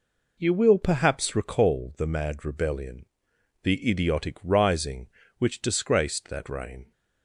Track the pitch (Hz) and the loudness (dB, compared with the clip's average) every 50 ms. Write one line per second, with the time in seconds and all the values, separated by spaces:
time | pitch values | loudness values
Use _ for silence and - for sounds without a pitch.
0 | _ _ _ _ _ _ _ _ 170 170 175 185 233 226 208 185 - - 170 131 | _ _ _ _ _ _ _ _ 0 0 2 4 6 6 6 6 4 0 2 4
1 | - 139 135 - - - - 110 - - - - 113 90 73 64 62 64 64 - | 4 2 2 2 -6 -2 -2 -2 -4 -2 2 4 4 4 4 0 -6 -12 -6 -4
2 | 80 80 80 78 76 76 73 71 - 76 71 73 80 76 71 69 67 64 62 64 | -4 -2 -2 -2 -2 -4 -6 -6 -8 -8 -4 -2 -2 -2 -2 -4 -8 -10 -12 -16
3 | - _ _ _ _ _ _ _ _ _ _ _ _ 95 95 - - 120 98 87 | -20 _ _ _ _ _ _ _ _ _ _ _ _ 0 0 2 2 -2 0 2
4 | 90 82 78 73 - 82 - - - 85 95 101 104 98 87 78 - 73 65 64 | 2 0 0 0 -2 -6 -12 -10 -4 0 2 4 4 4 2 0 -4 -6 -8 -10
5 | 60 - _ _ _ _ _ _ 123 117 - - - - - - - - 127 95 | -14 -16 _ _ _ _ _ _ -2 -2 -2 -2 -6 -4 -4 -4 -2 0 0 0
6 | 78 73 - - _ - - 69 - - 69 67 62 60 64 64 65 _ _ _ | 2 0 -4 -10 _ -10 -12 -12 -10 -10 -10 -10 -10 -10 -14 -16 -18 _ _ _
7 | _ _ _ _ | _ _ _ _